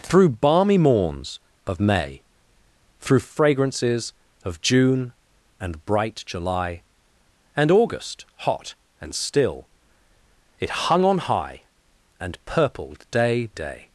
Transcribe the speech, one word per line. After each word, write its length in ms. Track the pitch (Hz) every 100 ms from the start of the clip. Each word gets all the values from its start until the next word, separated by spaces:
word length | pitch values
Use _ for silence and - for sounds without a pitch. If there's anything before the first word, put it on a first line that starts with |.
Through 280 | - 175 185
balmy 480 | 110 143 165 202 196
morns 600 | 151 113 85 69 71 - _ _
of 140 | - 90
May; 440 | 104 98 71 67 _ _ _ _ _ _ _ _
Through 220 | - 131
fragrances 920 | - - 151 135 135 - 123 117 - _ _ _
of 160 | 98 85
June 540 | - 131 131 131 123 _ _ _ _ _
and 260 | 92 80
bright 380 | - 104 110 -
July, 560 | - 92 87 92 87 87 _ _ _ _ _ _ _
And 160 | - 151
August, 540 | 196 233 - - - - _
hot 380 | - - - - _ _
and 140 | 76
still, 540 | - - 143 117 67 - _ _ _ _ _ _ _ _ _
it 100 | 98
hung 360 | - - 175
on 140 | 190 190
high 420 | - 104 69 65 _ _ _ _ _ _
And 240 | 92 -
purpled 600 | - - 147 - 71 76 _
day 400 | 117 120 120 113
day. 360 | - 76 62 -